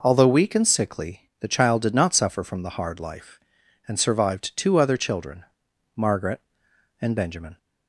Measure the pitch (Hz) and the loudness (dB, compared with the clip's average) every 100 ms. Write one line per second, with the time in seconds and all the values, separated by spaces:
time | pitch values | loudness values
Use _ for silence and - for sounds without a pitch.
0 | 127 127 131 139 196 220 226 - 104 - | 4 6 6 6 2 0 0 0 -2 -6
1 | 80 90 _ _ 107 - 123 117 110 123 | -10 -12 _ _ -6 2 2 2 2 2
2 | 175 - 95 - 87 95 90 - 87 82 | 2 2 0 -2 -8 -8 -8 -6 -8 -6
3 | 82 80 - - _ _ _ _ - 107 | -10 -12 -18 -20 _ _ _ _ -10 -2
4 | - 110 101 95 - - 190 180 139 127 | 0 2 0 0 -8 -4 2 2 2 0
5 | - 95 73 85 - _ _ _ _ - | -2 -6 -8 -16 -20 _ _ _ _ -2
6 | 110 101 113 - _ _ _ _ _ _ | 0 0 -2 -6 _ _ _ _ _ _
7 | 117 110 87 85 82 82 _ _ | -4 -2 -4 -8 -14 -18 _ _